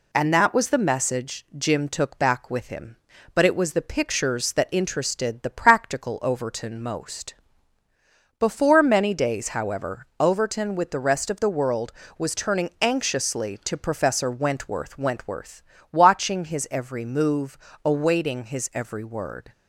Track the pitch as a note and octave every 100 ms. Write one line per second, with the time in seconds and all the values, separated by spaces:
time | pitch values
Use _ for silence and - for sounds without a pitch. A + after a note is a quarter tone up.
0 | _ - D3+ E3 G3+ B3 A#3+ C#4 F3+ C3
1 | - B2+ C3 - _ C#3+ D#3 D3 C#3+ -
2 | C#3+ - C3+ B2 - B2 - - A2+ A2+
3 | _ - - - F3 - F3 - - -
4 | D4+ - C#3 A#2+ - - - F#3 F#3 -
5 | C3 - B2 A#2 B2 - A#3 A3+ - C3
6 | - A#2 C3 B2 A2+ - A2+ A2+ A#2 G2
7 | - - - - _ _ _ _ _ _
8 | _ _ _ _ A3 - C#4+ D#4 D4 G#3
9 | G#3 F3+ B2 G#2+ - A#2 G#2+ G2 F#2 F#2+
10 | - _ D#3+ F#3+ A3 G#3+ G#3 F#3 E3+ C#3+
11 | C3+ C#3 - G3 G#3+ D#3+ C3+ A#2 A#2+ -
12 | - - D#3+ - - F#3+ F3 _ A3+ C4
13 | - - - A#2+ G#2+ G2 - D#3+ - D3+
14 | C#3 - C3 A#2+ C#3+ C#3 - F#2 C#2+ -
15 | C3+ A#2+ - F#2 - - _ - _ D#3
16 | F3 G3 - F#3+ D#3 D#3 - C3+ B2 B2+
17 | A#2 C3+ D3+ D3 C#3 - - - D3+ D3
18 | D#3 E3+ D#3 B2 A2+ C3 - - A#2+ G#2+
19 | A2+ A2+ E2+ A#1+ - _